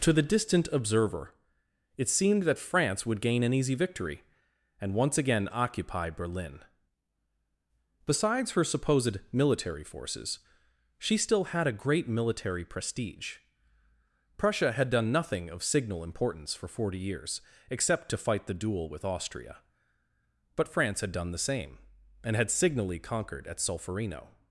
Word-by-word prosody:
To 165 - +7
the 155 -2 +4
distant 210 -6 +4
observer 110 -6 +1 0.6
it 130 -3 0
seemed 200 +1 +6
that 160 - +1
France 155 - +3
would 115 -1 -1
gain 120 +1 +3
an 120 +1 +3
easy 130 0 +2
victory, 110 - -3 0.6
and 100 -1 -4
once 135 +6 +3
again 120 -9 +3
occupy 120 -7 -2
Berlin. 85 -1 -8 1.5
Besides 225 - +2
her 175 - +5
supposed 145 -9 +2
military 125 - +2
forces, - - -6 0.6
she 220 - +2
still 215 -2 +4
had 170 -3 +2
a 115 -7 -1
great 145 +7 +2
military 110 -6 -1
prestige. 85 - -6 1.0
Prussia 210 +1 +3
had 135 -2 +1
done 115 -2 +3
nothing 105 - 0
of 85 +2 -10
signal 105 - +1
importance 85 -4 -3
for 90 - -11
forty 95 0 -4
years 95 0 -5 0.3
except - - +2
to - - -3
fight 100 -3 0
the 95 -3 -5
duel 95 -7 -2
with 75 +5 -10
Austria; 90 -10 -5 1.0
but - - 0
France 100 - +2
had 105 - -3
done 85 -1 -4
the 85 -1 -1
same, 135 -3 -4 0.5
and 110 - -1
had 115 -2 +3
signally 115 - +3
conquered 110 +4 -6
at - - -10
Solferino. 100 +1 -3
115 Hz, 145 wpm, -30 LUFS, 95-145 Hz, 1.5 s, To